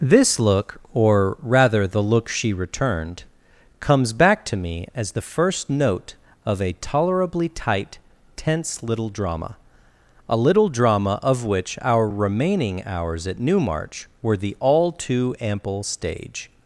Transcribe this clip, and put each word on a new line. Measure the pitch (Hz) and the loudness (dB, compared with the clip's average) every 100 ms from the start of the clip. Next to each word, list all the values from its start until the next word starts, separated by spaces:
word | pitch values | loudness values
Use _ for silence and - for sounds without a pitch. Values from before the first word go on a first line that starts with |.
This | 135 226 269 - | 6 6 6 4
look, | 110 98 - - - | 4 4 0 -14 -6
or | - 110 104 95 - | 2 4 4 2 -2
rather | 120 131 131 107 | 2 4 4 4
the | 98 107 | 2 0
look | 104 113 - | 2 2 2
she | - 113 | -4 -2
returned, | 92 90 - 135 85 80 90 - _ _ _ _ _ | -4 -6 -2 -2 -2 -4 -10 -16 _ _ _ _ _
comes | - 139 120 | 2 2 2
back | 113 175 208 | 2 2 2
to | - 101 | -2 -6
me | 87 82 92 | -4 -6 -8
as | - 107 | -8 -6
the | - | -6
first | - - 180 180 - | -6 -2 0 -2 -4
note | 143 135 92 - - _ _ | 0 0 0 -6 -20 _ _
of | - 98 | -4 -2
a | 95 | -2
tolerably | 87 - 143 175 185 185 175 170 | -4 -4 0 0 0 -2 -2 -4
tight, | - - 101 - - _ _ _ - | -4 -2 -2 -4 -16 _ _ _ -8
tense | - 160 160 - | -4 -2 -4 -8
little | 117 113 113 | -4 -4 -4
drama, | 104 95 82 85 - _ _ _ _ _ _ - | -4 -4 -4 -8 -14 _ _ _ _ _ _ -4
a | 117 | 2
little | 127 196 214 | 4 4 2
drama | 117 120 104 101 101 | 2 4 4 2 0
of | 135 127 | 0 0
which | 113 95 - - | 0 -2 -2 -6
our | 127 117 107 | 0 0 0
remaining | 101 101 104 165 202 113 92 - | 0 -2 0 0 0 -2 -4 -6
hours | 90 85 82 87 | -6 -4 -4 -6
at | 104 | -4
Newmarch | 123 196 117 78 - - - _ | 0 2 0 -4 -8 -14 -18 _
were | 113 104 | -2 0
the | 101 - | -2 -2
all | 131 151 175 | 2 2 2
too | 165 - 123 123 - | -4 -4 -2 -2 -2
ample | 113 104 101 98 | -4 -4 -4 -6
stage. | 101 - 85 - - - - _ | -6 -6 -6 -6 -12 -14 -16 _